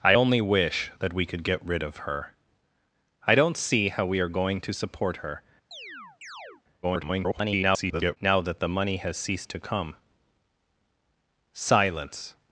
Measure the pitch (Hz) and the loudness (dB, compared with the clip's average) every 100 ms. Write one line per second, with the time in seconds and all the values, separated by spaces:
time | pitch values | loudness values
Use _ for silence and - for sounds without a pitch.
0 | 95 101 127 123 101 98 85 - - - | 8 6 6 4 4 4 4 0 -8 -4
1 | 95 90 87 87 80 90 85 85 76 - | -2 -2 -2 -2 -2 -2 0 -2 -2 -8
2 | - 73 73 _ _ _ _ _ _ _ | -8 -6 -8 _ _ _ _ _ _ _
3 | _ _ - 120 160 156 - 117 101 - | _ _ 4 4 4 0 0 2 2 0
4 | 92 95 87 90 95 95 - 101 98 - | 0 0 0 0 0 -2 -4 -6 -6 -4
5 | 95 87 78 73 _ _ _ - - 1077 | -4 -4 -8 -12 _ _ _ -20 -16 -18
6 | 1047 762 880 932 - - _ _ 90 90 | -18 -20 -18 -16 -18 -20 _ _ -4 -2
7 | 76 92 95 - 104 98 95 95 95 87 | -2 -2 -2 -2 -2 2 2 2 0 0
8 | 87 85 98 98 87 82 87 95 98 92 | -2 0 2 2 2 -2 -2 0 -2 -2
9 | 87 82 - 95 - 87 - 107 80 - | -6 -6 -6 -6 -6 -12 -6 -6 -6 -12
10 | _ _ _ _ _ _ _ _ _ _ | _ _ _ _ _ _ _ _ _ _
11 | _ _ _ _ _ - - 113 98 82 | _ _ _ _ _ -10 4 4 4 0
12 | 73 - - _ _ | -8 -12 -16 _ _